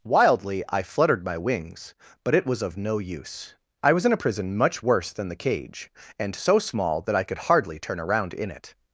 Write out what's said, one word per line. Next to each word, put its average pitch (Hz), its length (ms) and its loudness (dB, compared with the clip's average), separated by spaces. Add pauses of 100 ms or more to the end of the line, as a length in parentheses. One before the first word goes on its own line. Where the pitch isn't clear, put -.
"Wildly 110 640 4
I 98 120 0
fluttered 135 420 2
my 87 140 -4
wings; 87 560 -6 (300)
but 127 100 2
it 180 140 2
was 123 160 -2
of 92 160 -6
no 107 220 -2
use. 87 560 -10 (280)
I 143 80 6
was 175 140 2
in 240 80 4
a - 40 0
prison 98 400 -2
much 120 300 0
worse 110 300 2
than 98 160 -6
the 85 80 -8
cage, - 520 -4 (300)
and 101 160 -4
so 208 240 2
small 87 440 0
that 107 120 0
I 95 80 2
could 90 160 -6
hardly 82 400 2
turn 87 220 -6
around 95 340 -2
in 104 160 -4
it. - 240 -16 (180)